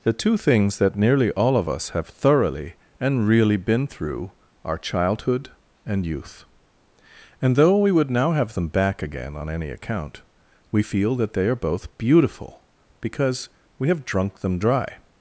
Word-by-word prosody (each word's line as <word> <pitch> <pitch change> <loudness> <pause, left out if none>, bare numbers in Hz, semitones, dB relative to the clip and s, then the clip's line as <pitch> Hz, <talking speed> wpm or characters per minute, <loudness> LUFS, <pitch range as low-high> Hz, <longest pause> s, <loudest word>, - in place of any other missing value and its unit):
The 115 - +2
two 215 - +1
things 100 - +2
that 100 0 +2
nearly 120 +3 +4
all 130 +2 +2
of 105 -9 +1
us - - -4
have - - -4
thoroughly - - +1 0.2
and 130 -4 +1
really 110 -1 +5
been 115 +9 0
through 75 - -7 0.3
are - - -4
childhood 125 +9 -2 0.3
and 95 -4 -3
youth. 80 -4 -9 1.0
And 130 -1 +3
though 170 +7 +7
we 200 -1 +4
would 155 -6 +3
now 125 +7 +2
have 145 -9 -1
them 85 -4 -3
back 95 +2 0
again 70 -1 -8
on 75 +1 -9
any 80 -2 -6
account, 75 +3 -8 0.5
we 105 0 +2
feel 105 +3 -1
that 110 -4 -2
they 95 -1 0
are 125 0 -1
both - - -6
beautiful, 150 +9 +2 0.3
because 130 +2 -2 0.3
we 130 - -1
have 170 -7 0
drunk 95 -2 -3
them 90 -2 -2
dry. - - 0
110 Hz, 170 wpm, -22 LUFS, 95-130 Hz, 1.0 s, though